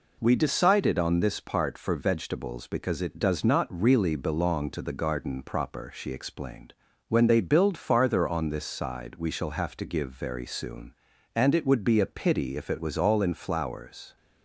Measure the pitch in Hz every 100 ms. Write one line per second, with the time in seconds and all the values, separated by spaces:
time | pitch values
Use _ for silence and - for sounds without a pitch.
0 | _ _ 113 120 151 - 180 202 127 90
1 | 85 87 104 - - 92 76 - - 80
2 | 98 87 - - 64 60 - - - 78
3 | 85 - 101 87 110 151 156 85 110 131
4 | 90 76 80 78 87 80 73 - 76 71
5 | 78 76 71 65 - 82 69 58 62 -
6 | - 65 - - 65 57 58 - _ _
7 | _ 113 117 117 87 156 202 170 - 120
8 | 127 107 80 85 78 76 - - 67 62
9 | 58 - 82 - 80 78 82 - 95 82
10 | 65 65 69 64 62 - 58 58 60 _
11 | _ _ _ 117 135 160 135 131 101 110
12 | 98 - 135 104 65 67 - 78 80 76
13 | 92 110 92 80 - 82 67 55 60 -
14 | - _ _ _